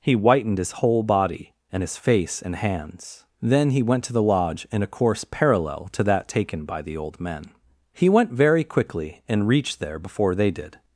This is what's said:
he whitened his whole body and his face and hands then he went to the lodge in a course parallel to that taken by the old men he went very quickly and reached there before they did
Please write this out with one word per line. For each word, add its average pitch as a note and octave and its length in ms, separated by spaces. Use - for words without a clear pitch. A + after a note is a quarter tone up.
he C#3+ 120
whitened A2 440
his F2+ 160
whole A#2 300
body G2 500
and F#2 120
his E2+ 120
face G#2 460
and F2+ 140
hands F2+ 720
then C#3 280
he C3 140
went B2 220
to A#2+ 80
the A2+ 100
lodge F2+ 480
in G#2+ 100
a G2 60
course A2+ 360
parallel E2+ 680
to A2 100
that G2 240
taken G2 380
by D#2 160
the D#2 160
old D2+ 220
men E2+ 320
he F3+ 160
went A3 220
very D3+ 320
quickly D#2+ 640
and G#2 200
reached C3+ 320
there D#2 200
before F#2 360
they G2+ 160
did D#2 280